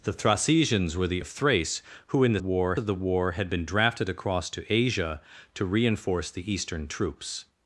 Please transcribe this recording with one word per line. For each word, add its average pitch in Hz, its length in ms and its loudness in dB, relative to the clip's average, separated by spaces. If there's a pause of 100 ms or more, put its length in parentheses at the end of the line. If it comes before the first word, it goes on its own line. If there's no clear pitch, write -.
The 101 100 -2
Thracesians 107 840 2
were 92 80 2
the 90 160 -2
"Of 80 80 -10
Thrace," 117 560 0 (240)
who 135 160 2
in 117 100 4
the 95 80 2
war 92 400 0
of 120 80 -2
the 101 80 0
war 92 380 0
had 92 180 -4
been 87 160 -2
drafted 104 420 0
across 90 440 -4
to - 200 -8
Asia 101 480 0 (360)
to 101 100 -2
reinforce 98 640 0
the 92 240 -6
Eastern 85 340 -4
troops. - 580 -6 (200)